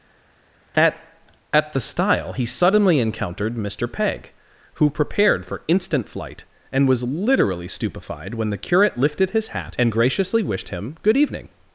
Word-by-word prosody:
At - - +4 0.6
at 150 0 +3
the 135 - -1
stile, 110 - +1
he 125 - -2
suddenly 180 - +4
encountered 110 0 -3
Mister 100 -2 -2
Pegg, - - -4 0.4
who 150 -1 +3
prepared 155 +8 +1
for - - -8
instant 170 - +1
flight - - -11 0.3
and 135 +1 +2
was 130 -2 +2
literally 130 - 0
stupefied 100 +4 -6
when 110 -2 -2
the 100 - -3
curate 185 -4 +2
lifted 150 +8 +1
his 220 0 0
hat - - -8
and 120 -2 +3
graciously 185 - +1
wished 95 - -4
him 105 - -8
"good 215 +3 +3
evening." 295 +1 0
140 Hz, 155 wpm, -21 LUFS, 115-190 Hz, 0.6 s, At